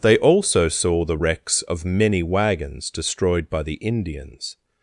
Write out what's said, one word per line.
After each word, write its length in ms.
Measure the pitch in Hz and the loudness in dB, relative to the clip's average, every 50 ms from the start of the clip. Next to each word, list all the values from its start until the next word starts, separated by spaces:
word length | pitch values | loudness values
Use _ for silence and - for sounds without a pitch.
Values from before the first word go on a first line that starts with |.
They 160 | - 110 113 | 6 6 4
also 500 | - - 143 175 208 196 - - 95 85 | 6 6 4 4 4 2 2 2 2 2
saw 380 | 80 - - - 90 85 85 85 | 2 0 -2 0 0 0 0 0
the 120 | 78 82 | -2 -2
wrecks 460 | 78 82 80 82 - _ - - - - | 0 0 0 -2 -2 _ -4 -4 -4 -4
of 200 | - 87 82 82 | -6 -8 -6 -4
many 400 | 92 92 98 107 107 104 90 85 | -2 0 2 2 2 2 0 0
wagons 680 | 82 90 98 104 107 98 78 73 69 67 64 - - | 0 0 0 0 0 0 -2 -6 -10 -10 -12 -12 -10
destroyed 600 | - 85 80 - - - - 90 87 87 80 _ | -10 -8 -6 -6 -4 0 0 2 2 0 -2 _
by 140 | - 78 78 | -6 -6 -4
the 120 | 78 78 | -6 -8
Indians. 800 | - - 107 117 117 95 82 73 67 67 - - _ - - - _ _ _ _ _ | -6 -4 -2 -2 -2 -2 -4 -6 -8 -10 -14 -14 _ -14 -14 -14 _ _ _ _ _